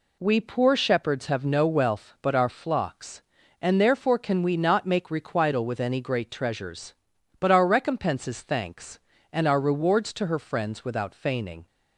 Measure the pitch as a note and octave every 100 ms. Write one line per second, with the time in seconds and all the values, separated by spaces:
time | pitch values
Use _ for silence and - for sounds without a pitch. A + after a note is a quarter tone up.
0 | _ _ F#3 A3 A3 - B3+ C4+ - F3+
1 | D#3 C#3+ - C3+ C#3 C#3+ D#3+ D#3 B2 G#2
2 | - _ C#3 C3 B2 - E3 D3+ F#2 _
3 | - - _ _ _ _ F3+ F#3+ G#3+ C4
4 | C4 A#3+ - F#3+ F3 E3+ E3 G3 F#3 F3+
5 | - D#3+ - F3 D#3 C3+ A#2 B2 B2 C3
6 | B2 B2 A2+ - B2 A2 F#2 E2 - _
7 | _ _ _ _ F#3+ F#3 F3+ A3+ - C4
8 | F3 C3+ - A#2+ - C3+ F2+ - - -
9 | _ _ _ D#3 D#3+ C#3+ C#3+ C#3+ E3 G#3+
10 | G#3+ - F#3 D#3+ - B2+ G#2+ A2 B2+ A#2
11 | G2 _ D3 B2+ G2 E2 E2 _ _